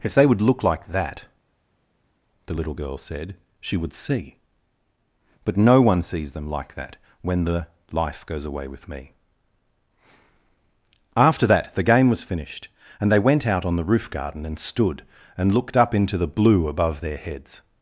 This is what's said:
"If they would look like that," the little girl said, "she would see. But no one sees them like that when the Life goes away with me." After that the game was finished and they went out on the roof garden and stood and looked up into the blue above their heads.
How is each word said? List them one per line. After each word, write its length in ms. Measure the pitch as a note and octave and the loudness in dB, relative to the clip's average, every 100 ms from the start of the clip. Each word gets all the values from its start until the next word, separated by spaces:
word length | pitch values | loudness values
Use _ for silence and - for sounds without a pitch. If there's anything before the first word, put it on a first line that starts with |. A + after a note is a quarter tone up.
"If 120 | G#2+ | 0
they 100 | C#3 | 4
would 160 | C#3+ G#2+ | 4 4
look 220 | A2 - | 2 2
like 240 | F#2+ D#2+ - | 0 -2 -6
that," 380 | G2 D#2+ - - _ _ _ _ _ _ _ _ _ _ _ - | -6 -6 -10 -20 _ _ _ _ _ _ _ _ _ _ _ -8
the 80 | |
little 220 | E2 D#2 | -6 -6
girl 240 | D2 C#2+ C#2 | -6 -8 -8
said, 360 | - D2+ E2+ F#2+ _ _ | -10 -10 -10 -14 _ _
"she 180 | - F#2 | -6 -6
would 160 | E2 | -4
see. 420 | - - C3 C#2 _ _ _ _ _ _ _ _ _ _ _ | -6 -4 -4 -6 _ _ _ _ _ _ _ _ _ _ _
But 140 | - F#2+ | -4 2
no 240 | A2 C3 | 6 6
one 220 | A#2+ F2+ | 6 2
sees 300 | E2+ E2+ D2 | -2 -6 -8
them 180 | D2+ D2+ | -8 -8
like 240 | D2 - | -8 -10
that 240 | - C2+ - _ _ | -14 -16 -18 _ _
when 220 | F2+ F2+ | -4 0
the 240 | E2+ E2+ D#2+ _ _ | 0 -2 -4 _ _
Life 320 | D#2+ D#2 - | -4 -4 -6
goes 220 | - D#2 D2 | -10 -10 -8
away 220 | C#2+ C#2 | -10 -12
with 200 | C2+ - | -14 -14
me." 240 | C#2+ C2+ _ _ _ _ _ _ _ _ _ _ _ _ _ _ _ _ _ _ _ _ | -16 -16 _ _ _ _ _ _ _ _ _ _ _ _ _ _ _ _ _ _ _ _
After 320 | A2+ C#3 - G#2 | 4 4 4 4
that 280 | F#2 - | 4 2
the 80 | - | -2
game 260 | F#2+ A#2+ C3 | 4 6 4
was 160 | A2+ | 2
finished 440 | - F2 D2 - - _ - - | -4 -8 -8 -16 -20 _ -20 -4
and 120 | G#2 | 2
they 60 | G#2 | 4
went 280 | A2 D3 A#2+ | 4 2 0
out 200 | F#2 F2 | -2 0
on 100 | E2+ | -2
the 80 | |
roof 240 | E2 A2+ - | 0 0 -2
garden 380 | D2 C#2+ D#2 D#2 | -10 -10 -10 -10
and 120 | D#2 | -4
stood 460 | - - G2+ C#2 - _ _ - | -2 0 -2 -2 -14 _ _ -2
and 160 | F#2+ | 0
looked 240 | G#2+ A#2+ B2+ | 0 0 0
up 160 | A#2 | 2
into 240 | G#2 G2 F2+ | 2 0 -2
the 80 | E2+ | -4
blue 420 | G#2+ A2 G2+ D#2 | 2 4 4 0
above 320 | D2 E2 D2+ | -2 -4 -4
their 180 | E2 D2 | -8 -8
heads. 440 | - C#2 - - _ _ | -10 -12 -14 -20 _ _